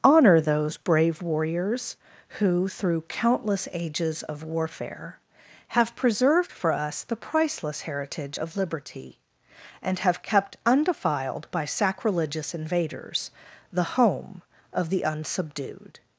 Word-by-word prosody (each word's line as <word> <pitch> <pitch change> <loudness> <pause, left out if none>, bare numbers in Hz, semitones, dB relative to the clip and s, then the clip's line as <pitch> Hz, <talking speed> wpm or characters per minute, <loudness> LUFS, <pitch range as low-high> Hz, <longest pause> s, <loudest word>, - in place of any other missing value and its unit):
Honor 260 - +9
those 150 0 0
brave 165 -1 +3
warriors 170 +8 -1 0.4
who, 185 -2 +3
through 175 -3 -1
countless 205 +2 0
ages 165 -1 -3
of 150 0 -8
warfare, 160 0 -6 0.5
have 235 0 +2
preserved 265 - +3
for 165 -2 0
us 150 0 -3
the 230 - -4
priceless 300 - -1
heritage 140 -1 -5
of 160 +1 -5
liberty, 160 - -5 0.6
and 185 -1 -2
have 180 -2 +2
kept 200 -2 +1
undefiled 235 - +1
by 175 -4 -2
sacrilegious 175 -5 -1
invaders 165 0 -3 0.4
the 180 0 +1
home 195 -3 +1 0.3
of 170 - -1
the 190 +1 0
unsubdued. 155 -2 -5
170 Hz, 115 wpm, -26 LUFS, 155-205 Hz, 0.6 s, Honor